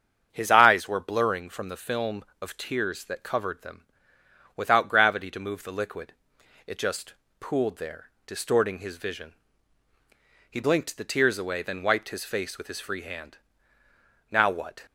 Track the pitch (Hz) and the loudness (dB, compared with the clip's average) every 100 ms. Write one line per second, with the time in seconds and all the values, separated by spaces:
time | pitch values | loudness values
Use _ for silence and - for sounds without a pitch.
0 | _ _ _ - 110 113 117 98 - 101 | _ _ _ -10 6 10 10 8 0 -6
1 | 87 107 117 92 87 - 98 90 - 120 | -2 0 0 0 -6 -12 -10 -10 -6 -4
2 | 113 104 - _ 98 - - 127 101 85 | -4 -6 -14 _ -14 -12 -8 -4 -4 -6
3 | - - - 123 98 85 85 82 _ _ | -10 -12 -4 -4 -4 -8 -14 -18 _ _
4 | _ _ _ _ _ - 104 117 101 110 | _ _ _ _ _ -8 4 4 4 4
5 | 107 101 92 95 98 101 92 95 104 90 | 4 4 -10 -8 -8 -8 -8 -6 -6 -8
6 | 80 _ _ _ _ _ - 92 104 - | -14 _ _ _ _ _ -14 -4 -4 -4
7 | - _ _ _ - 143 117 - 80 80 | -12 _ _ _ -4 0 0 -4 -10 -10
8 | - _ - 101 - 120 104 92 98 85 | -20 _ -14 -12 2 4 4 -2 -10 -8
9 | 98 87 80 _ _ _ _ _ _ _ | -10 -10 -16 _ _ _ _ _ _ _
10 | _ _ _ _ _ 120 127 165 - - | _ _ _ _ _ -4 2 0 0 -12
11 | 110 135 131 101 92 90 87 92 98 110 | -6 2 2 2 -4 -6 -6 -4 0 0
12 | - 95 - 107 90 - - 92 - 95 | -2 -12 -6 -6 -6 -10 -12 -12 -10 -10
13 | 85 87 76 - _ _ _ _ _ _ | -10 -14 -14 -20 _ _ _ _ _ _
14 | _ _ _ 110 104 87 78 - - | _ _ _ 2 2 0 -10 -14 -20